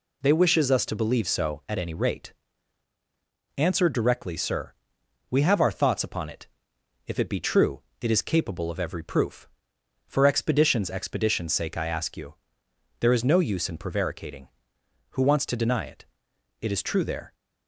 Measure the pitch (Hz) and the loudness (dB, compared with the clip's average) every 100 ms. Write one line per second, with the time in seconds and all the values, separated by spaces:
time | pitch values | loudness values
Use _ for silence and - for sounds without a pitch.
0 | _ _ 139 160 175 165 131 127 - 107 | _ _ 2 4 4 4 4 2 0 -2
1 | 110 123 98 - 78 76 - 104 85 82 | 0 0 0 -2 -2 -4 -6 -4 -4 -2
2 | 120 - - _ _ _ _ _ _ _ | -2 -2 -12 _ _ _ _ _ _ _
3 | _ _ _ _ _ - 165 - 175 123 | _ _ _ _ _ -2 0 2 2 2
4 | 113 120 95 80 - 85 73 _ _ _ | 0 0 -4 -6 -4 -4 -6 _ _ _
5 | _ _ _ 131 151 190 123 - 135 101 | _ _ _ 2 2 4 2 2 0 0
6 | - - 78 - - _ _ _ _ _ | -4 -6 -8 -10 -20 _ _ _ _ _
7 | - 113 107 95 - 202 104 67 _ _ | -6 -2 -2 -2 0 2 2 0 _ _
8 | 113 113 - 165 151 87 82 85 85 87 | 0 0 2 0 0 -4 -4 -2 -4 -4
9 | - - 82 - - _ _ _ _ _ | -4 -2 -2 -4 -20 _ _ _ _ _
10 | _ - 139 139 - 143 156 113 95 92 | _ 2 2 2 0 2 4 2 -2 -6
11 | - - 110 - 82 - 82 82 80 80 | -6 -2 -2 -2 -4 -4 -4 -4 -4 -4
12 | - - 71 - _ _ _ _ _ _ | -6 -8 -12 -14 _ _ _ _ _ _
13 | 120 123 123 180 139 95 - 82 95 95 | 2 4 4 4 2 -2 -4 -6 -4 -2
14 | 87 - 76 69 67 _ _ _ _ _ | -2 -4 -10 -12 -16 _ _ _ _ _
15 | _ - 131 147 - 113 117 120 71 - | _ 0 2 2 0 0 0 0 -4 -12
16 | - _ _ _ _ _ 107 101 - 196 | -20 _ _ _ _ _ -4 -2 0 -2
17 | 110 71 - _ _ _ | 0 -4 -8 _ _ _